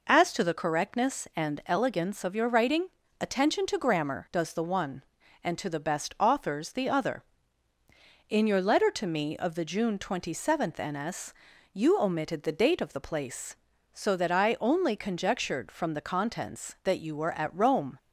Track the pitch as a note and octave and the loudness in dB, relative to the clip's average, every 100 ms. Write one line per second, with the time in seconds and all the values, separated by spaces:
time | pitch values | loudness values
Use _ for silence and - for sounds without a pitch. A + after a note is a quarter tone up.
0 | - C#4 - - F3 E3 E3+ D#3+ G3+ A#3+ | 6 6 6 4 0 2 0 2 0 0
1 | C4 - - - D#3 D3 - F3+ B3+ F3+ | -2 -2 -8 -4 -2 -4 -2 0 2 0
2 | E3+ G#3 F#3 G#3+ A#3 A#3 A#3+ D#4 F#4 _ | -2 -4 -4 -2 2 4 4 2 -2 _
3 | _ _ - A#3+ D4 G4+ F#4+ G4 B3+ F3+ | _ _ -6 2 2 2 -2 0 2 2
4 | C#3+ A#2 - F3+ D#3+ - E3 F#3 D3 C3 | 0 -4 -4 -2 -2 -4 -2 -2 -2 -8
5 | _ _ _ _ F3 E3+ G3 D#3+ D#3 D3+ | _ _ _ _ -4 -4 -4 -2 -2 -2
6 | - - G#3 C#4 F3 D3 E3 - C4 C4+ | -4 2 2 2 -2 -6 -6 -4 0 0
7 | G3 - _ _ _ _ _ _ _ _ | 0 -6 _ _ _ _ _ _ _ _
8 | - _ _ G#3+ G#3+ G3 F#3 D#4 G#4+ - | -20 _ _ 2 4 2 4 4 4 0
9 | F#3 D#3 D3 - F3+ E3 D#3 F#3 A#3 G3+ | -4 -2 -4 -4 -4 -4 -4 -2 -2 -2
10 | - F#3 E3+ D#3+ - D#4 G3+ - C3+ D3 | -4 -6 -4 -6 -2 0 0 -4 -6 -4
11 | D3+ - - - - - _ F#3+ C4 C#4 | -6 -8 -14 -18 -20 -20 _ 0 2 4
12 | G3 E3 D#3 D3+ D#3 D#3 B3 F4 F3+ C#3 | 2 0 -4 -4 -4 2 2 2 -4 -8
13 | - D#3 B2+ - - - _ _ _ - | -6 -6 -6 -10 -14 -16 _ _ _ -4
14 | A3 F#3 E3+ F3+ G#3 - A3 E4+ E4+ G#3+ | 0 2 2 4 4 2 2 2 2 0
15 | G#3 F3 F#3 B3 - C#3 G#2+ - E3+ D3+ | -4 -2 0 0 -2 -4 -6 -4 -4 -4
16 | - F3+ A3+ - - - - - - F3+ | -2 -2 -2 -4 -8 -8 -14 -6 -2 -2
17 | D#3+ D3 D#3+ - D#3 E3+ A#3 B3+ C#3 C3 | -4 -4 -4 -2 -6 2 2 4 0 -10
18 | _ | _